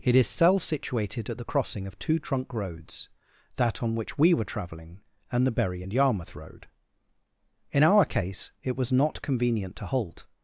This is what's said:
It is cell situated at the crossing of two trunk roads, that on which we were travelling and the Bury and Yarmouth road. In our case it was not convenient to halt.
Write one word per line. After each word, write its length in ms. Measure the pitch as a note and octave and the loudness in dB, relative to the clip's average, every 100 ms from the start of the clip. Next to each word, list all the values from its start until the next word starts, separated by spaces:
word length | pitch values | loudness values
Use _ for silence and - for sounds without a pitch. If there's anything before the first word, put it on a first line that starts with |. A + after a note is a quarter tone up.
It 120 | - | 6
is 120 | B2+ B2 | 4 4
cell 300 | - E3+ G3 | 4 4 4
situated 720 | - D3+ - A#2+ G#2 - G#2+ | 0 -4 -2 -2 -2 -4 -6
at 80 | A#2 | -6
the 80 | |
crossing 400 | - C#3+ - G2+ | -2 -2 0 -4
of 140 | F#2+ - | -6 -6
two 180 | - D#3+ | 0 0
trunk 360 | - C3 C3 | 0 -4 -2
roads, 540 | A#2+ F#2+ E2 D#2+ - - _ _ _ _ - | -4 -4 -6 -10 -12 -12 _ _ _ _ 0
that 260 | A#2+ - | 0 2
on 120 | A#2 | 0
which 220 | A2+ - - | 0 -2 2
we 160 | E3 | 4
were 100 | D3 | 4
travelling 580 | G#2+ A2+ F2+ E2 E2 F2 _ _ _ | 0 -4 -6 -8 -12 -16 _ _ _
and 140 | B2 | 0
the 60 | B2+ | 2
Bury 320 | A2+ G2 F2+ | 2 0 -2
and 100 | F2+ | -2
Yarmouth 440 | A2+ C3+ G2+ E2+ - | 2 2 0 -4 -12
road. 320 | D2+ - - _ _ _ _ _ _ _ _ _ _ | -12 -14 -20 _ _ _ _ _ _ _ _ _ _
In 120 | C#3 | 2
our 220 | D3+ G#3 - | 4 4 4
case 460 | - F2+ F#2+ - _ | 0 -2 -4 -6 _
it 140 | C3 B2+ | -6 -2
was 160 | B2 | 2
not 280 | B2+ D3 - | 2 2 -2
convenient 540 | - B2+ A#2+ A2+ F#2 - | -4 0 0 0 -4 -8
to 100 | F#2+ | -4
halt. 400 | C3+ F2+ - - _ | -2 -2 -10 -20 _